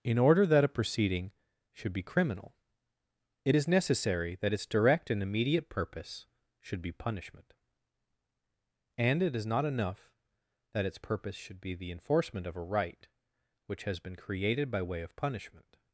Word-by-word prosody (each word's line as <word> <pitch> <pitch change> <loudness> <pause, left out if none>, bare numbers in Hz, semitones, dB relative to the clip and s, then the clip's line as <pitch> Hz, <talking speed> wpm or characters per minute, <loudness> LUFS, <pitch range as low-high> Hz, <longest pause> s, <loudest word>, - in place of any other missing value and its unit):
In 120 -2 +1
order 160 +11 +8
that 150 -5 +7
a 145 - +5
proceeding 100 -4 0 0.4
should - - -7
be 95 - -4
criminal 155 - -1 0.9
it 135 - +5
is 150 +1 +4
necessary 110 - +2
that 100 +2 -1
its 105 - -2
direct 125 +8 +4
and 105 -4 0
immediate 120 - +1
purpose - - -7 0.3
should 100 -4 -8
be 85 - -6
punishment; 100 0 -8 1.4
and 130 +8 +3
it 175 -7 +2
is 110 -2 -3
not 115 +6 +1
enough 110 -10 -3 0.6
that - - -1
its - - -5
purpose - - -5
should 90 - -13
be 95 -1 -7
the 90 0 -10
enforcement 100 - -1
of 90 - -8
a 85 - -7
right 95 0 -3 0.6
which - - -8
has 100 -4 -4
been 90 +1 -12
created 105 +9 -1
by 100 -4 -1
way 90 -2 -5
of 85 - -13
punishment. 135 -9 -7
105 Hz, 160 wpm, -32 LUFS, 90-140 Hz, 1.4 s, order